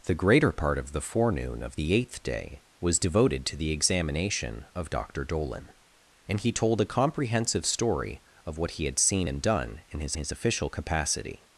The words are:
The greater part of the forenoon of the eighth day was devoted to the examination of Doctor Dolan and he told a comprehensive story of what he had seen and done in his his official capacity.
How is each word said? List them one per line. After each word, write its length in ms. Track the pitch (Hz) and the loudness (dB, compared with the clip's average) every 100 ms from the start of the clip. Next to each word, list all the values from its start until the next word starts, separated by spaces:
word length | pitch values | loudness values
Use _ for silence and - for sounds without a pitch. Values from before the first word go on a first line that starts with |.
The 100 | - | 0
greater 360 | 82 92 139 139 | 2 6 6 6
part 280 | - 76 69 | 2 0 0
of 140 | 65 | -2
the 80 | 73 | -6
forenoon 600 | - 113 117 76 62 58 | -2 0 2 0 -4 -6
of 140 | 60 | -8
the 180 | - 76 | -4 2
eighth 300 | 110 127 - | 2 2 -6
day 400 | - 55 50 - _ _ | -4 -4 -6 -16 _ _
was 180 | 87 82 | 0 2
devoted 480 | 90 95 131 65 | 4 4 4 2
to 100 | 67 | -4
the 140 | 71 78 | -4 -2
examination 960 | 76 - 92 80 76 101 - 60 55 - | 0 2 2 0 0 -2 -2 -6 -8 -10
of 160 | 90 82 | -8 -4
Doctor 340 | 60 - 76 | -4 -4 -8
Dolan 480 | 69 82 71 55 - - _ _ _ _ - | -4 -2 -2 -6 -12 -20 _ _ _ _ -4
and 120 | 104 | -2
he 120 | 120 | 0
told 280 | 107 113 110 | 2 2 2
a 60 | |
comprehensive 800 | 107 - 139 - 123 117 113 95 | 2 2 2 0 0 0 0 0
story 560 | - - 117 78 52 - _ - | -2 0 0 0 -2 -10 _ -14
of 120 | - 78 | -10 -4
what 140 | 82 | -4
he 140 | - | -2
had 120 | 73 67 | -2 2
seen 320 | - 98 82 | 2 2 0
and 140 | 69 | 0
done 400 | 110 101 58 55 - | 2 2 -2 -10 -10
in 100 | 78 | -6
his 140 | 78 - | -4 -4
his 140 | 71 | -6
official 400 | - 113 - 71 | -2 -2 0 -4
capacity. 760 | - 76 78 73 - - - - | -4 -2 -2 0 -4 -6 -14 -18